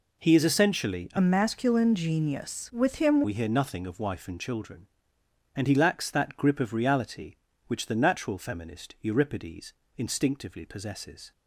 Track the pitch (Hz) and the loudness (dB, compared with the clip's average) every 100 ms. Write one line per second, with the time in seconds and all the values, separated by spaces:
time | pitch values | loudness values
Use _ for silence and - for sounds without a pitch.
0 | _ _ 170 160 156 - 208 - 107 90 | _ _ 6 6 6 4 2 2 -4 -4
1 | 92 196 180 185 220 - 247 233 233 202 | -4 2 4 4 0 0 2 4 4 2
2 | 165 160 151 139 - - - 233 269 - | 0 0 0 -2 -8 -12 -10 -2 -2 2
3 | 302 294 285 104 110 123 135 90 90 85 | 2 4 2 -2 0 0 0 -6 -8 -6
4 | 104 90 - 87 - 113 104 87 90 _ | -4 -4 -8 -8 -6 -6 -8 -16 -20 _
5 | _ _ _ _ _ - 131 139 170 - | _ _ _ _ _ -4 2 6 4 2
6 | - 147 139 - 143 143 117 113 123 139 | -4 -2 -4 0 0 2 -2 0 0 0
7 | 110 - 80 _ _ _ _ 117 - 113 | -2 -12 -16 _ _ _ _ -6 -2 2
8 | 156 185 - 95 - 85 82 - - - | 2 2 -6 -8 -8 -10 -12 -16 -18 -8
9 | 110 110 143 101 82 85 - _ _ - | -2 0 0 -2 -10 -14 -18 _ _ -8
10 | 113 - 139 139 92 - 82 104 104 95 | -6 0 0 0 -8 -12 -12 -10 -10 -10
11 | - 78 - _ | -14 -18 -20 _